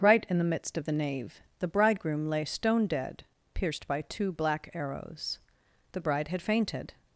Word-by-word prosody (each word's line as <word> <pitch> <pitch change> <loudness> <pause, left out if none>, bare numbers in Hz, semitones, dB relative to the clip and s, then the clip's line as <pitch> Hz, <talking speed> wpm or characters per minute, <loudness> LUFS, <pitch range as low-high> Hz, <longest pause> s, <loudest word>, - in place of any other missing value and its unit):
Right 210 +2 +9
in 180 -1 +3
the - - +3
midst 165 0 -1
of 160 - -2
the 155 - -1
nave 140 -7 -3 0.2
the 180 - 0
bridegroom 170 -6 +3
lay 155 0 +1
stone 225 +6 +3
dead, 140 -7 -3 0.3
pierced 165 -6 -2
by 145 +2 -1
two 195 +5 -2
black 155 -2 -1
arrows. 155 +1 -5 0.5
The 185 - -4
bride 150 -2 0
had 180 0 -3
fainted. 215 +2 0
165 Hz, 175 wpm, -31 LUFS, 150-195 Hz, 0.5 s, Right